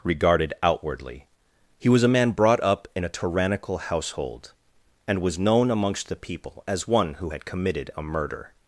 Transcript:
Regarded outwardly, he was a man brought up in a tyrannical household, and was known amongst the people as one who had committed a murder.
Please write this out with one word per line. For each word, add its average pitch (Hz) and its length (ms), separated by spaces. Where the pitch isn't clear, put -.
Regarded 82 500
outwardly, 67 640
he - 120
was 123 140
a 120 40
man 123 240
brought 110 320
up 98 320
in 90 80
a 85 60
tyrannical 92 680
household, 73 760
and 98 140
was 87 160
known 110 320
amongst 101 400
the 113 60
people - 520
as 95 200
one 98 280
who 80 160
had 76 160
committed 90 520
a 78 60
murder. 78 500